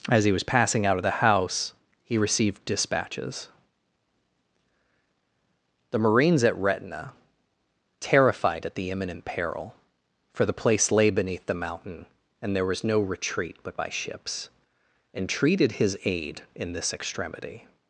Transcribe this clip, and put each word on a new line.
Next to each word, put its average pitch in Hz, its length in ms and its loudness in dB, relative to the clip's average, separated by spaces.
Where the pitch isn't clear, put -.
As 113 160 6
he 104 60 6
was 92 120 2
passing 117 420 2
out 98 120 4
of 90 60 -4
the 98 180 0
house 101 520 2
he 117 140 -2
received 104 480 0
dispatches: - 840 -4
the 120 80 -2
marines 120 440 6
at 101 140 4
Retina, 95 560 -4
terrified 110 680 2
at - 80 -6
the 92 160 -6
imminent 92 360 -6
peril 85 500 -6
(for - 100 0
the 98 140 0
place - 340 2
lay 107 200 6
beneath 92 340 -4
the 101 80 -2
mountain, 85 540 -8
and 101 140 -2
there 92 100 0
was 92 160 -2
no 110 200 2
retreat 95 600 -4
but - 160 -10
by - 140 -4
ships), - 600 -10
entreated 139 580 2
his 98 320 0
aid 82 380 -4
in 87 180 -8
this 85 180 -6
extremity. - 720 -10